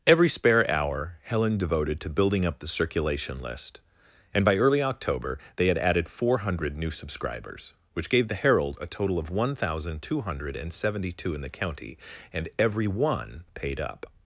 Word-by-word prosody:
Every 170 +1 +9
spare 115 -5 +5
hour 75 +3 -1
Helen 110 -2 0
devoted 75 -4 0
to - - -6
building 100 +4 +2
up 85 -5 -1
the - - -11
circulation 70 -2 0
list 65 -1 -9 0.5
and 100 - +4
by 100 -1 +6
early 140 +8 +5
October 135 -1 -2 0.2
they 90 - +4
had 90 -2 +4
added 85 -1 +2
four 125 +1 +1
hundred 85 -8 -3
new 80 +2 -4
subscribers, 75 - -4 0.2
which - - -2
gave 125 -2 +5
the 110 -3 -5
Herald 70 -1 +3
a - - -6
total 95 -4 -1
of 80 -1 -7
one 110 +9 0
thousand 80 - -4
two 155 - -2
hundred 75 - -6 0.2
seventy 95 -1 0
two 90 -4 -4
in 75 - -8
the 65 - -8
county - - -7 0.3
and 80 0 -4
every 110 -1 +2
one 95 -3 -2
paid 70 -5 -5
up. - - -7
90 Hz, 180 wpm, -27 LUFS, 75-110 Hz, 0.5 s, Every